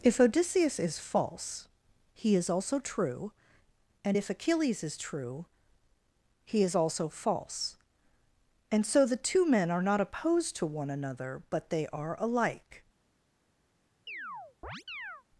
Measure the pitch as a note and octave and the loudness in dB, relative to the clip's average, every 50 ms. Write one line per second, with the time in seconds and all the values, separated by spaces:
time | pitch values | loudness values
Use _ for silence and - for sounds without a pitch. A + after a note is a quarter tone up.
0 | - B3 A3+ - B3 A#3 A3 D#4 F4 - - F#4+ E4 C#4+ - - - E3+ C#3+ - | 6 6 8 8 6 6 6 2 0 2 2 2 2 2 2 -2 -4 -4 -4 -6
1 | - - - G3+ C#3 - E3 - - - - - - _ _ _ _ _ _ _ | -10 0 0 0 0 0 -6 -10 -12 -10 -10 -12 -14 _ _ _ _ _ _ _
2 | _ _ _ - - A3 G#3 F3+ E3+ - E3+ F#3 F#3+ - C4+ C#4 C4 - - - | _ _ _ -4 2 2 4 4 2 2 -2 -2 0 -2 -4 -4 -4 -4 -4 -2
3 | F#3 C3+ A#2+ B2+ E3+ G#3+ _ _ _ _ _ _ _ _ _ _ _ _ _ _ | -2 -2 -4 -8 -10 -12 _ _ _ _ _ _ _ _ _ _ _ _ _ _
4 | - G3+ G3 G3+ G3 - F#3+ - - D#4+ E4+ D#4+ D#4+ C4 G#3 - - D3+ - - | -4 -2 0 0 -2 -2 -8 -4 0 0 0 2 2 0 -2 -2 -6 -8 -8 -8
5 | - - - D3 C3 A#2+ B2+ D3+ F3 _ _ _ _ _ _ _ _ _ _ _ | -10 -8 -8 -6 -6 -6 -8 -10 -12 _ _ _ _ _ _ _ _ _ _ _
6 | _ _ _ _ _ _ _ _ _ - - G#3+ F#3+ F3+ F3 F#3 D#3+ D#3+ - - | _ _ _ _ _ _ _ _ _ 0 2 4 4 4 4 2 2 2 0 -2
7 | E3+ D3+ - - - A3+ F#3 - - - - - - - - _ _ _ _ _ | -4 -4 -6 -2 -2 0 0 0 -4 -10 -8 -6 -6 -8 -8 _ _ _ _ _
8 | _ _ _ _ _ _ _ _ _ _ _ _ _ _ G#3+ G#3+ G#3 - - D4 | _ _ _ _ _ _ _ _ _ _ _ _ _ _ 0 0 0 4 4 4
9 | C4+ A3+ B3+ - - - - F#4 F4+ D#4+ C4 G#3 F3 E3 F3 F3+ F3+ G3 G3+ G#3 | 4 4 2 -2 -4 0 2 2 4 6 4 4 4 2 0 0 2 2 2 2
10 | G3 - - - - D#4+ E4+ E4+ E4 - - - F3+ D#3 D3+ D3+ C#3+ C#3 C#3 C#3+ | 0 -2 -4 -4 0 2 2 2 0 -2 -4 -4 -4 -4 -2 -4 -4 -4 -4 -4
11 | C#3+ C3+ C3 - C3 C3 C3 C#3+ - _ - D#3+ - _ F3 D#3+ D3+ - - D3 | -4 -6 -6 -6 -8 -8 -8 -10 -6 _ -4 -4 -2 _ -2 -2 -2 -2 -4 -6
12 | D3 D#3+ D#3+ - F#3+ A#3 A#3+ B3 A3+ E3 B2+ A#2+ _ _ - - _ _ _ _ | -6 -6 -4 -2 -2 0 2 2 0 0 -2 -6 _ _ -20 -20 _ _ _ _
13 | _ _ _ _ _ _ _ _ _ _ _ _ _ _ _ _ _ _ _ _ | _ _ _ _ _ _ _ _ _ _ _ _ _ _ _ _ _ _ _ _
14 | _ - - - C6+ C6+ C6+ A5 F#5 D5+ B4+ _ - C5+ A#5 - - - C6+ C6+ | _ -12 -12 -10 -10 -10 -12 -12 -14 -16 _ _ -14 -14 -14 -12 -12 -12 -12 -10
15 | A#5 G#5 F5 C#5+ B4 _ _ | -10 -12 -12 -14 _ _ _